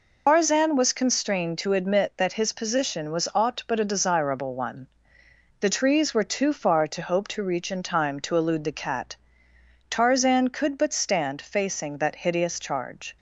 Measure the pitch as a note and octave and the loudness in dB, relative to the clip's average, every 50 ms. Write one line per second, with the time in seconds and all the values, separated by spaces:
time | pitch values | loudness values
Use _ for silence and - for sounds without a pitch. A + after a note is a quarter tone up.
0 | _ _ _ _ _ C#4 D4+ E4+ D#4+ D4 D4+ D#4 D#4 D#4+ D4+ B3+ B3+ - - - | _ _ _ _ _ 4 6 6 4 4 4 4 4 2 2 2 2 0 0 0
1 | C4 B3+ - - - - G3+ F#3 E3+ E3+ E3 E3 - G3+ G3 F#3+ F#3 F#3+ G3+ G3+ | 0 0 0 0 -2 -2 -2 -2 -2 -2 -4 -4 -2 0 0 0 0 2 2 2
2 | F#3 - _ - F#3 F3+ - - A3 G#3+ - - A#3 G#3+ A3+ C4+ C#4 - - E3+ | 2 0 _ -2 -2 -2 0 -2 -2 -2 -2 -6 -6 -2 0 0 -2 -2 -4 -6
3 | D3+ D3+ D#3 E3+ - - - G3+ A3 B3 B3 - - - A#3 A3 G#3+ G3+ G#3 F3+ | -6 -4 -4 -4 -4 0 2 2 2 2 -2 -6 -4 -2 -2 -2 0 -2 0 0
4 | - F#3+ F3 E3 D3 C#3 C3+ B2+ C#3 C3 B2+ B2+ B2 A#2 B2 C3+ C3 _ _ _ | 2 2 2 2 2 0 -2 -2 -4 -6 -4 -4 -4 -6 -6 -10 -16 _ _ _
5 | _ _ _ - _ _ _ _ _ _ _ _ - G3 - - C4 C4+ C#4+ D#4 | _ _ _ -20 _ _ _ _ _ _ _ _ -2 0 0 2 2 4 4 4
6 | D#4 - - A3+ G3 - - - C4+ D4+ C#4+ - - G3+ E3+ D#3 D#3 D3+ - - | 2 2 2 0 0 0 0 0 0 0 0 2 2 2 4 4 2 0 -2 -10
7 | E3 - F3+ F#3 G3+ - - A3 G3+ F#3 F3 F3 - - F#3+ F#3 F3 - F3+ E3 | -4 0 0 0 0 -2 -6 -4 -2 -2 -2 -2 -2 -4 -6 -6 -4 -2 0 0
8 | D3+ C#3+ C#3 C#3+ - - F3 E3 D#3+ E3 E3 D#3+ D3+ D#3 C#3+ - - D#3+ C3+ B2 | 0 0 -2 -6 -4 0 0 2 2 2 0 0 -2 -4 -6 -4 -6 -4 -4 -4
9 | - _ - _ _ _ _ _ _ _ _ _ _ _ _ _ _ _ - - | -6 _ -14 _ _ _ _ _ _ _ _ _ _ _ _ _ _ _ 0 2
10 | A#3 B3 C4 C4 B3+ C4 B3+ B3+ B3+ B3+ - - C#4 D#4 C#4 - D4+ D4 - - | 4 4 4 4 4 4 4 4 2 0 0 -2 -2 -2 0 0 -2 0 0 -4
11 | - - G3+ F3 D3 C3+ C#3 D3 - - - G#3 G3 F#3+ - - - D3 D3 C#3 | -2 0 0 0 0 -2 -4 -8 -12 -4 -2 -2 -2 -2 -4 -6 -6 -8 -4 -2
12 | D3+ D3+ - - - F3+ E3+ E3+ F3 E3+ - - - - D3+ C3+ B2 A#2+ - - | -2 -2 -2 -2 -4 -2 0 0 -2 -2 -4 -8 -6 -4 -4 -4 -4 -6 -12 -14
13 | - - - _ | -14 -16 -14 _